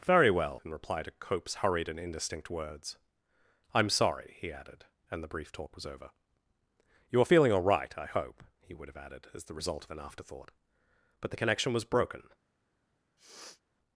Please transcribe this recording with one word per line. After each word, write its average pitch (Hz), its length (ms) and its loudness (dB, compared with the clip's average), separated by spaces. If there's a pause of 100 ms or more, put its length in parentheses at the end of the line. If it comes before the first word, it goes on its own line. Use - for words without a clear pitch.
"Very 170 280 8
well," 76 320 0
in 78 80 -10
reply 80 300 -6
to 78 100 -10
Cope's - 440 -4
hurried 85 340 0
and 80 100 -8
indistinct 85 500 -8
words. 76 460 -10 (760)
"I'm 107 160 4
sorry," 73 500 0
he 82 140 -8
added, - 320 -18 (260)
and 85 100 -6
the 80 120 -10
brief 78 180 -8
talk - 240 -12
was - 100 -14
over. 67 260 -14 (1000)
"You 120 100 4
are 120 120 6
feeling 151 220 8
all 92 120 4
right, 87 340 2
I 76 80 -8
hope," - 380 -4 (180)
he 87 140 -16
would 73 120 -14
have 76 160 -16
added, 69 300 -18
as - 120 -12
the 80 100 -12
result 78 280 -6
of - 60 -20
an 78 80 -12
afterthought; 71 540 -14 (720)
but - 100 -6
the - 60 -10
connection 117 360 -2
was 113 120 -2
broken. - 440 -2 (1700)